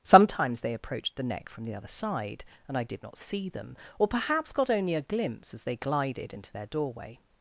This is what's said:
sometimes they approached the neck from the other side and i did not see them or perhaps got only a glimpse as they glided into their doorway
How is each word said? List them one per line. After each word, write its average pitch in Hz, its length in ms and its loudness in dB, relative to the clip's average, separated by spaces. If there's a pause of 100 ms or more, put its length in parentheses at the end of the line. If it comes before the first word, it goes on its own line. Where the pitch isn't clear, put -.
sometimes 185 580 8
they 117 120 -2
approached - 420 -6
the 135 80 -6
neck 117 260 -4
from 113 160 -12
the 113 100 -6
other 101 120 -12
side 110 560 -4 (240)
and 139 100 -4
i 123 60 0
did 113 220 -8
not - 160 -4
see 196 300 0
them 120 280 -10 (220)
or 208 80 6
perhaps 302 460 0
got 262 180 2
only 190 240 2
a 156 60 0
glimpse 156 520 -4
as 113 100 -8
they 123 140 -4
glided 135 560 -2
into 101 200 -12
their 104 140 -10
doorway 123 520 -6 (220)